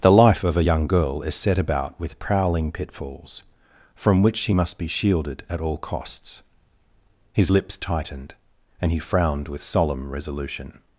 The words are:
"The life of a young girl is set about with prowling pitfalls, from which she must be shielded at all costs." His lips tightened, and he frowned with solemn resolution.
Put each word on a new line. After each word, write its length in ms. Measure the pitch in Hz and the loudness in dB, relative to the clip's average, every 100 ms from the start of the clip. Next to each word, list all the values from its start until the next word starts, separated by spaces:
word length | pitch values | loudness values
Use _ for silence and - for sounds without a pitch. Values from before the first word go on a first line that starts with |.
"The 100 | 95 | 8
life 320 | 101 117 95 | 8 8 6
of 140 | 87 82 | 2 2
a 60 | |
young 260 | 82 80 76 | 2 2 2
girl 360 | 92 71 73 | 2 0 -4
is 120 | 76 | -4
set 240 | - 104 92 | -2 0 0
about 400 | 80 71 69 - | 0 -2 -4 -8
with 220 | 82 - | -10 -10
prowling 500 | - 101 92 82 78 | -2 0 2 0 -4
pitfalls, 720 | - 90 - 71 67 - - _ _ _ _ _ | -6 -10 -10 -12 -12 -16 -18 _ _ _ _ _
from 280 | _ 107 92 | _ 4 6
which 140 | 107 - | 4 2
she 160 | - | 0
must 260 | 92 85 - | 2 0 -4
be 100 | 82 | -6
shielded 560 | - 104 87 73 67 - | -2 2 2 -2 -10 -10
at 100 | 85 | -6
all 200 | 80 76 | -4 -6
costs." 640 | - 76 - - - - _ _ _ _ _ _ _ _ _ | -6 -8 -8 -12 -14 -20 _ _ _ _ _ _ _ _ _
His 180 | - 90 | 0 4
lips 280 | 95 - - | 4 2 -8
tightened, 580 | - 82 76 69 67 - _ _ _ _ | -4 -4 -4 -12 -14 -20 _ _ _ _
and 100 | 85 | -2
he 80 | 82 | -2
frowned 480 | - 92 82 73 73 | 0 0 2 -2 -6
with 160 | 71 | -8
solemn 480 | - 98 78 67 67 | -2 0 0 -2 -6
resolution. 680 | 69 80 71 69 - 67 - _ | -8 -8 -8 -8 -10 -14 -18 _